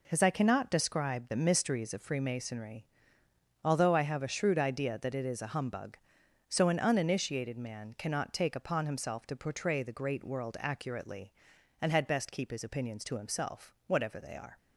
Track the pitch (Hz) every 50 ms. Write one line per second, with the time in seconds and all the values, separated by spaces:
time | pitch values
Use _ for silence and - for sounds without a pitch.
0 | _ - 170 156 196 185 - - 208 220 240 277 262 - - 160 - - - 156
1 | 143 139 127 120 123 - 113 120 156 170 180 170 - - 139 120 110 104 - 101
2 | - - 156 139 135 131 123 127 - - 123 117 110 107 110 113 - _ _ _
3 | _ _ _ _ _ _ _ _ _ _ _ _ - 156 160 151 175 180 170 160
4 | 147 147 156 143 135 131 - - - 208 185 160 143 135 131 135 139 123 113 -
5 | - 127 120 135 131 131 123 113 113 107 - 156 135 123 98 95 104 104 - _
6 | _ _ _ _ _ _ _ _ _ _ - - 185 175 170 - - 220 233 202
7 | 160 160 185 190 - - 143 131 123 120 117 120 120 113 110 107 107 107 113 -
8 | - 156 151 143 - - - - 180 151 - 127 _ - 170 160 156 151 143 131
9 | - 127 110 113 - - 139 - - 151 147 - - 175 156 139 127 120 110 -
10 | 135 139 139 120 - 113 135 131 120 113 - - - 143 139 - - 131 120 113
11 | - - 101 98 95 - _ _ _ - - _ _ _ _ _ - 160 160 160
12 | 143 - 151 135 - - - - 131 - 117 113 - 110 - 131 127 117 107 107
13 | - - 131 107 107 110 - - 151 - - - - - _ _ _ - - 131
14 | 117 107 - - - - - - - 120 - _ _ _ _